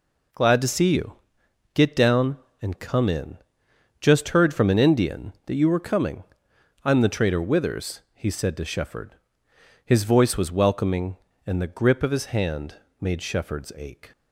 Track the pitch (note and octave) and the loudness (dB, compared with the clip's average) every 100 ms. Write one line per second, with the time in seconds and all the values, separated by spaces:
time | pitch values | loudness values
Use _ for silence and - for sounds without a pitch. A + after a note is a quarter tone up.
0 | _ _ _ - A#2+ B2 B2+ - F3+ C#3 | _ _ _ 0 2 4 0 0 2 2
1 | - - _ _ _ _ _ - D3 D3 | -4 -16 _ _ _ _ _ 0 2 4
2 | A#2+ A#2+ C3 C#3 _ _ G2+ F#2 - B2+ | 4 4 0 -6 _ _ -8 -8 -4 0
3 | A#2 D#2+ D2 F2 _ _ _ _ _ _ | 0 -2 -6 -18 _ _ _ _ _ _
4 | - D3 - E3+ E3+ C#3 G2+ G2 D3 C#3 | 2 4 2 2 2 2 2 4 4 2
5 | E2+ - B1+ - - C3+ D#3 E3+ E3+ G#3 | 0 -4 -14 -16 -8 -2 0 0 -2 -2
6 | G#2 F2+ - _ _ _ _ _ C#3 C3+ | -2 -6 -18 _ _ _ _ _ 0 2
7 | A2 - G#2+ F2+ F2 E3+ G#2 A1 - - | 2 0 0 0 0 -2 -2 -8 -12 -16
8 | _ _ G#2+ - G2 E2 D#2 - D2+ A#1 | _ _ -6 -4 -6 -4 -8 -6 -8 -10
9 | G#1 _ _ _ _ _ _ _ _ A#2+ | -14 _ _ _ _ _ _ _ _ 2
10 | G#2 A#2+ B2 - E2+ F2 G2+ G2 F#2+ F#2 | 4 4 4 0 -4 2 2 2 -2 -2
11 | F#2 F#2 _ _ - F2+ F2 - A#2+ C3 | -4 -10 _ _ -6 -4 -4 0 0 2
12 | C#3+ C#3 - A2+ F2+ D2+ D2 - _ _ | -2 -4 -4 -2 -2 -4 -10 -16 _ _
13 | F#2+ E2+ - F#2+ - D2+ C#2 D#2 C#2+ - | -4 -4 -4 -6 -4 -10 -10 -14 -16 -16
14 | - _ _ | -20 _ _